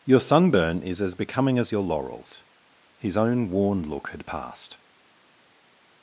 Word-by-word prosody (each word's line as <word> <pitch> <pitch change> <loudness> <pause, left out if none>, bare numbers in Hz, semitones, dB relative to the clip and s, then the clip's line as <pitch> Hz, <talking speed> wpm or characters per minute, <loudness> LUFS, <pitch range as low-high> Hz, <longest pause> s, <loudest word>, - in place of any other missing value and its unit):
Your 130 -1 +7
sunburn 120 - +4
is 90 -1 -5
as 95 -3 -2
becoming 130 +6 0
as 120 - -1
your 105 -3 0
laurels." 80 -4 -5 0.6
His - - -3
own 115 0 +2
worn 100 0 +1
look 70 -1 -8
had - - -14
passed. - - -9
100 Hz, 140 wpm, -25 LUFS, 90-125 Hz, 0.6 s, Your